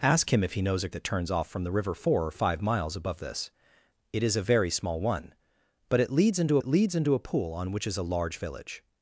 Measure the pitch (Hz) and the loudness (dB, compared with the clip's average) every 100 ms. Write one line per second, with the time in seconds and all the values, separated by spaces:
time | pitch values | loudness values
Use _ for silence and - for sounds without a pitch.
0 | 135 160 - 120 92 101 95 92 92 87 | 4 2 4 2 2 0 0 0 -2 -6
1 | - 95 85 90 80 95 87 98 98 85 | -4 -2 0 -2 -2 -4 -2 -2 -2 -2
2 | 170 117 80 - 101 85 101 113 82 80 | 2 2 0 0 -2 0 0 0 -2 -4
3 | 90 82 73 - - _ _ _ _ _ | -6 -6 -8 -8 -10 _ _ _ _ _
4 | _ 110 113 104 95 120 90 - 90 82 | _ -2 0 0 4 4 4 -2 -4 -2
5 | 107 87 - _ _ _ _ _ _ 123 | -2 -2 -6 _ _ _ _ _ _ 0
6 | 123 135 214 175 160 147 131 165 214 170 | 2 4 2 2 2 2 4 2 2 0
7 | 147 131 - 151 85 82 90 104 110 95 | 2 0 0 -2 -2 -4 -4 -2 -4 -4
8 | 87 87 85 - 85 65 - - _ _ | -2 -2 -2 -4 -8 -8 -12 -16 _ _